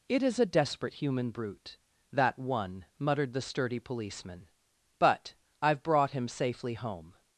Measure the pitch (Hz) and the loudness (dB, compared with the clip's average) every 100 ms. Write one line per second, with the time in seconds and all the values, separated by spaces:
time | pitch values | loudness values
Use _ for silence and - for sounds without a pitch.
0 | _ 254 262 220 214 165 139 - 123 - | _ 2 2 2 4 4 2 -2 -8 -4
1 | 143 127 123 110 107 92 - - _ _ | -2 0 -2 -4 -6 -8 -18 -20 _ _
2 | _ 127 123 - 127 123 95 92 87 _ | _ 2 2 2 -2 -2 -2 -8 -16 _
3 | 143 143 135 127 - - 123 120 - 120 | 0 0 0 -4 -4 -2 -2 -4 -6 -6
4 | 104 - 92 87 90 _ _ _ _ _ | -6 -10 -14 -14 -18 _ _ _ _ _
5 | 160 - - _ _ _ 151 147 160 151 | 4 4 -4 _ _ _ 2 2 2 4
6 | 139 143 120 - 127 117 123 113 117 90 | 4 0 -4 -2 -2 -2 -6 -6 -6 -8
7 | 80 _ _ | -14 _ _